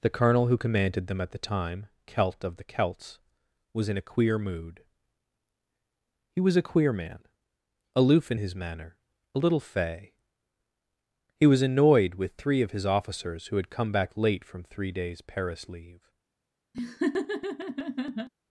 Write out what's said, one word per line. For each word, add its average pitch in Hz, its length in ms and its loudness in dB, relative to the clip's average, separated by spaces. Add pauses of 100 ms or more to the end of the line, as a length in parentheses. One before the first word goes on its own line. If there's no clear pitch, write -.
The 113 80 0
colonel 120 380 4
who 123 100 4
commanded 98 480 0
them 95 160 -4
at 90 80 -6
the - 80 -14
time, 95 480 -6 (220)
Celt - 360 -2
of 87 120 -6
the - 80 -20
Celts, - 560 -6 (520)
was 110 160 -4
in 104 100 -4
a 95 100 -8
queer 110 320 2
mood. 82 440 -8 (1500)
He 185 80 0
was 185 160 4
a 175 60 4
queer 151 280 2
man, 87 320 -8 (720)
aloof 139 360 6
in 113 80 -2
his 98 180 -4
manner, 82 420 -10 (380)
a 135 40 0
little 165 200 2
"fey." 87 560 -6 (1200)
He 151 120 6
was 135 140 8
annoyed 131 540 4
with 95 220 -6
three 139 240 0
of 107 100 0
his 98 140 -4
officers 95 640 -2
who 101 100 -2
had 98 120 -2
come 110 220 -4
back 98 260 -2
late 107 280 0
from 90 180 -14
three 95 300 -8
days' 87 280 -6
Paris 90 460 -8
leave. 87 460 -18 (2250)